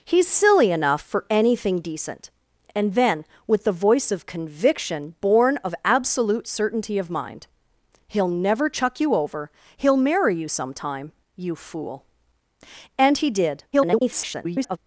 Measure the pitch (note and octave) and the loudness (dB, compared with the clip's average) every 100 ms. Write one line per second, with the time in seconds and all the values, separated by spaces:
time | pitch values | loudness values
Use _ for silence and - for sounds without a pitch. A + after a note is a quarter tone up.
0 | - F4 F4 - G#4 G4 A3 E3 D3 D3 | 2 2 2 2 4 6 4 2 2 0
1 | - G3 - G#3+ A3+ A#3 G3+ F3+ E3 D#3 | -2 -6 0 2 2 2 0 -2 -4 -10
2 | - - - _ _ _ _ G#3 G#3 G3 | -10 -12 -18 _ _ _ _ -4 0 2
3 | B3 D#3 - _ - G#3+ A3 F3 G3+ C4 | 2 0 -6 _ 0 0 2 2 2 2
4 | - F#3 - E3+ D#3+ D3+ A#3+ D#4+ - D#3 | 0 -6 -6 -8 -8 2 2 2 -4 -6
5 | D3 - G3+ A3 B3 C#4+ F3+ E3+ F3+ B3+ | -8 -4 4 4 4 0 -4 -4 0 0
6 | B3+ - A3 G#3+ - - G#3+ A3+ G#3 G3 | 0 -2 0 -2 -4 -4 -4 -4 -4 -6
7 | E3+ D#3+ A2+ - - _ _ _ _ _ | -4 -6 -8 -14 -20 _ _ _ _ _
8 | _ G#3 F#3 F3 F#3+ A3 D4+ - B3+ - | _ -2 0 0 0 0 -2 0 -4 -2
9 | D4+ G3 D3+ D3+ D3 _ - - C#4 C4+ | 0 2 0 -6 -10 _ -20 -2 2 2
10 | C4 F4+ D4+ E3 D#3 - C3 C3+ D3 C3+ | 2 2 0 -2 -4 -6 -8 -8 -8 -8
11 | D3+ _ _ - F3+ D#3+ - E3 D3 C3+ | -10 _ _ -10 -8 -8 -10 -10 -10 -12
12 | _ _ _ _ _ _ - - - - | _ _ _ _ _ _ -20 -20 -14 2
13 | C4+ C#4+ D4 G3 E3 C#3 _ C#4 E3+ A3 | 2 4 0 0 0 -2 _ 0 2 2
14 | B3 - - - E3+ F3 B3+ F#3 | 0 -2 -8 -8 -4 -4 -4 -6